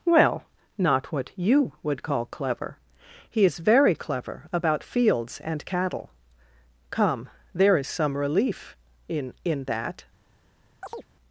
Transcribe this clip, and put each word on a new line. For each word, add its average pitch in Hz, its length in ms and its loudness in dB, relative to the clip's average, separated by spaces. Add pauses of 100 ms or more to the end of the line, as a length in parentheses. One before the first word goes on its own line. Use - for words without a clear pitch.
"Well; 156 440 4 (320)
not 143 320 0
what 143 240 -4
you 226 380 2 (100)
would 147 180 -2
call 127 240 -4
clever. - 540 -6 (500)
He 214 160 2
is 175 140 2
very 214 360 4
clever 127 560 -6
about 160 320 0
fields 165 600 0
and 156 240 -6
cattle." 180 480 -4 (760)
"Come, 139 380 -2 (240)
there 190 240 4
is 139 120 -2
some 143 280 -2
relief 160 600 -2 (320)
in 139 260 -4 (100)
in 143 200 -2
that." 123 420 -6 (1200)